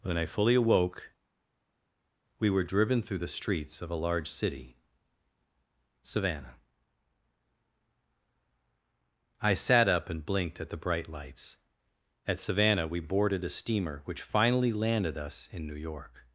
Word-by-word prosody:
When 90 -3 -2
I 85 - +1
fully 110 +8 +3
awoke, 115 -7 +2 1.3
we 105 - +3
were 95 -2 +2
driven 110 +6 +2
through 95 -6 -5
the 85 - -5
streets 75 -7 -3
of 85 - -8
a 85 -2 -4
large 85 -2 -1
city 65 -3 -4 1.2
Savannah. 75 - -3 2.9
I - - +4
sat - - +6
up - - +1
and 80 -2 -6
blinked 85 -2 -2
at 80 - -9
the - - -7
bright 85 -1 -3
lights. 75 -4 -11 0.7
At - - -1
Savannah 105 -4 +3
we 85 +1 -4
boarded 95 +3 0
a 90 - -3
steamer 90 -11 -2
which - - -7
finally 120 +3 +3
landed 110 -5 0
us 75 -1 -7
in 80 -2 -8
New 75 - -9
York. 75 -1 -10
85 Hz, 135 wpm, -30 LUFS, 80-105 Hz, 2.9 s, sat